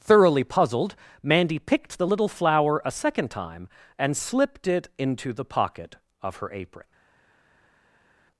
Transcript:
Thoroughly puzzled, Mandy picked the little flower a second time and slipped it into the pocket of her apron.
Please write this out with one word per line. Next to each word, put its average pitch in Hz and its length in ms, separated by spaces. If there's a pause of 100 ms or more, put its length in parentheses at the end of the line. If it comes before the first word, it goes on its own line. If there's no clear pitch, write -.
Thoroughly 180 400
puzzled, 131 520 (260)
Mandy 156 380
picked - 400
the 175 100
little 202 220
flower 151 580
a 131 60
second 196 400
time 87 400 (280)
and 139 180
slipped - 520
it 175 300
into 131 340
the 123 140
pocket - 500 (260)
of 95 160
her 101 140
apron. 90 340 (1500)